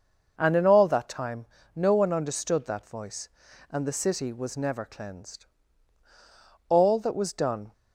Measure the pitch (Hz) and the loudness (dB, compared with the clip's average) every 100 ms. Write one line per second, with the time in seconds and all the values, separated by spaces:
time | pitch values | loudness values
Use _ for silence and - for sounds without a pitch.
0 | _ _ _ - 160 170 185 202 190 131 | _ _ _ -2 2 4 8 8 6 2
1 | - - 123 117 120 _ _ 165 185 208 | -2 -10 -8 -10 -14 _ _ -2 2 4
2 | 190 170 147 - - 165 120 104 _ 113 | 2 0 -2 -6 -2 -2 -2 -10 _ -12
3 | 104 - - _ - - - 143 139 139 | -10 -12 -16 _ -20 -20 -10 -6 -4 -2
4 | 190 180 127 117 127 139 139 117 107 - | -4 -2 -6 -6 -8 -4 -4 -4 -10 -12
5 | 104 92 98 - _ _ _ _ _ _ | -14 -14 -18 -20 _ _ _ _ _ _
6 | _ _ _ _ _ _ _ 170 190 220 | _ _ _ _ _ _ _ 4 4 2
7 | 214 - 190 - 139 113 104 _ _ | -2 -4 -6 -2 -4 -4 -10 _ _